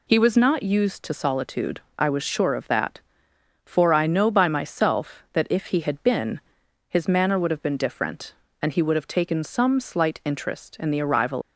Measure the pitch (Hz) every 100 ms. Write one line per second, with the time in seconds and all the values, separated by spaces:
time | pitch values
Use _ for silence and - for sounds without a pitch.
0 | _ 226 226 226 247 311 190 202 202 -
1 | - - 143 135 131 - 87 - _ -
2 | 151 139 - - 180 123 - 110 - -
3 | _ _ _ _ _ _ _ - 175 151
4 | 160 175 214 202 175 151 151 - 196 104
5 | - - _ 160 156 190 - 175 151 143
6 | 247 190 110 147 _ _ _ _ _ 175
7 | 165 180 190 190 170 156 147 139 131 -
8 | 76 - - _ _ _ 151 156 156 156
9 | - 180 175 160 156 - 254 269 - 170
10 | 160 - 147 143 - - - - 160 147
11 | 147 123 123 135 -